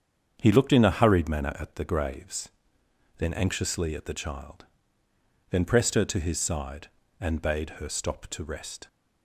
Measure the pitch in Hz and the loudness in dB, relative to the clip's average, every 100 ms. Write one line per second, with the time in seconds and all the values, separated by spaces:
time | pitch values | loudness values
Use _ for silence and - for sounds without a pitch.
0 | _ _ _ _ 113 104 - 131 107 - | _ _ _ _ 6 6 6 6 6 6
1 | 113 92 80 76 71 - 78 - 76 80 | 6 6 2 -2 -4 -6 -10 -8 -4 -2
2 | 69 65 - - - _ _ _ _ _ | -2 -8 -12 -12 -14 _ _ _ _ _
3 | _ _ 85 82 92 - 98 - 82 73 | _ _ -4 0 -2 -2 -6 -4 -4 -4
4 | - 78 87 69 69 - - _ _ _ | -10 -8 -8 -10 -14 -20 -20 _ _ _
5 | _ _ _ _ _ 90 87 120 - 117 | _ _ _ _ _ 0 4 4 4 0
6 | 95 95 80 80 - 80 67 73 - _ | 0 -2 -4 -4 -4 -4 -6 -12 -18 _
7 | _ _ 80 80 78 78 78 - 73 - | _ _ -4 -2 -2 -2 -6 -10 -10 -6
8 | 87 - - - 78 76 - - - _ | -6 -8 -12 -12 -10 -10 -12 -18 -20 _
9 | _ _ | _ _